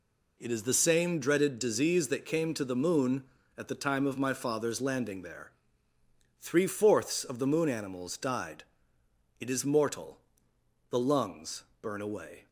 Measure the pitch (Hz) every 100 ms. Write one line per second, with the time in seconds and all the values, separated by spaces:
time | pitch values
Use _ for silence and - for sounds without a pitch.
0 | _ _ _ _ 120 113 113 123 170 165
1 | 175 170 127 143 147 120 123 110 156 175
2 | 143 139 - 160 160 156 131 123 160 160
3 | 127 135 - _ _ - 113 135 143 135
4 | 139 131 135 123 127 110 117 110 135 131
5 | 107 95 87 78 76 _ _ _ _ _
6 | _ _ _ _ - 170 185 - 208 143
7 | - - - 120 135 156 160 117 101 92
8 | 90 - 135 120 85 78 - _ _ _
9 | _ _ _ _ 120 131 139 147 139 -
10 | 80 - _ _ _ _ _ _ _ 123
11 | 123 143 104 80 82 - _ _ 110 101
12 | 107 104 78 87 _